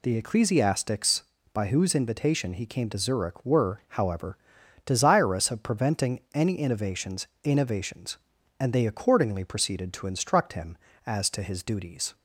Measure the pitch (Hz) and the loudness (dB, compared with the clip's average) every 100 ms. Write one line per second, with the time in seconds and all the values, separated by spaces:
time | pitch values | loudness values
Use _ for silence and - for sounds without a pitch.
0 | 127 113 - 226 220 170 101 98 - 107 | 0 -2 0 2 4 4 4 2 -2 -2
1 | - - _ _ _ 107 101 135 185 151 | 0 -2 _ _ _ -2 2 2 4 2
2 | 117 113 147 160 90 90 117 - 113 101 | 0 0 0 0 -4 -6 -6 -4 -4 -2
3 | 123 131 85 - 127 156 101 107 _ - | -2 0 -2 -6 2 2 2 -2 _ -2
4 | 98 82 87 - _ _ - - - 123 | -2 -2 -8 -12 _ _ -20 -18 -2 4
5 | 143 202 120 95 - 113 - 110 135 156 | 6 6 4 0 -2 -4 -6 -2 0 0
6 | 127 127 _ 147 165 180 139 110 101 95 | -2 -4 _ 0 0 0 -2 -2 -2 -4
7 | 95 92 - _ 147 143 131 104 - - | -8 -8 -10 _ 0 2 2 -2 -4 -10
8 | - - _ _ _ _ 131 123 113 - | -14 -14 _ _ _ _ 0 2 0 0
9 | - 247 120 95 92 - - 92 92 - | 2 4 4 -2 -6 -4 -4 -4 -8 -8
10 | 95 95 - 185 - 98 82 87 _ _ | -8 -6 2 2 2 -10 -10 -14 _ _
11 | - 104 98 - 95 92 - 104 87 82 | -6 -4 -2 -4 -6 -6 -4 -6 -6 -10
12 | - - | -10 -8